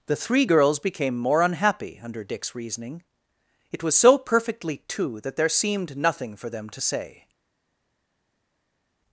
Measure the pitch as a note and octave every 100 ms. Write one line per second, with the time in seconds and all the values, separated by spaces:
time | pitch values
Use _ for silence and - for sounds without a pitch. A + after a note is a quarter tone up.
0 | - D3 - B3+ A#3+ D#3+ C#3 D3 G3 -
1 | C3+ A#2+ A#2+ D3+ F3 E3 G#3 - G2 F#2+
2 | A#2 A2+ G2 A2+ - B2 A#2 G#2 A#2 E3
3 | _ _ _ _ _ _ _ - E3 -
4 | B3 C4+ - A3+ A3+ A3 E3 C#3+ - -
5 | D#3+ G#2+ C3 C3+ D#3+ - G#3 G3+ F3+ C#3
6 | E3 - A#2 G#2 A#2 A2 G#2+ - - C3
7 | E2+ C2+ _ _ _ _ _ _ _ _
8 | _ _ _ _ _ _ _ _ _ _
9 | _